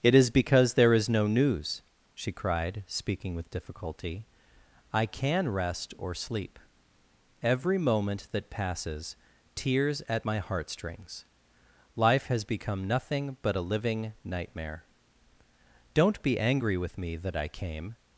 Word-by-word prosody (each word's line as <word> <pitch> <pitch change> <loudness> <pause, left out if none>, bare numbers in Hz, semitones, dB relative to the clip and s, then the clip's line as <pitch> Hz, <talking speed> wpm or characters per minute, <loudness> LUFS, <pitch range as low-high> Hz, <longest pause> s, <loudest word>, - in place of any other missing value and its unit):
"It 120 +2 +8
is 130 -2 +10
because 130 -1 +6
there 120 -2 +8
is 110 -2 +5
no 110 -3 +3
news," 115 - +2 0.3
she - - -5
cried, 85 +4 -2
speaking 95 -1 -4
with 85 0 -9
difficulty. 90 +6 -8 0.7
"I 110 +1 +3
can 145 - 0
rest 90 -4 -3
or 90 - -6
sleep. 80 - -5 0.8
Every 130 +11 +3
moment 105 - 0
that 105 -3 -4
passes 85 -5 -5 0.4
tears 140 +3 +1
at 115 0 -1
my 110 0 0
heartstrings. 90 - -7 0.7
Life 115 +4 +5
has 120 -4 0
become 100 -3 -4
nothing 135 +3 -1
but 100 -2 +1
a - - +1
living 110 +3 -2
nightmare. 80 -2 -7 1.1
Don't 190 +7 +5
be 130 -6 +2
angry 115 -4 +2
with 90 -1 -5
me 85 -3 -5
that 95 +2 -6
I 75 0 -2
came. 90 +6 -9
110 Hz, 135 wpm, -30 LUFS, 90-125 Hz, 1.1 s, is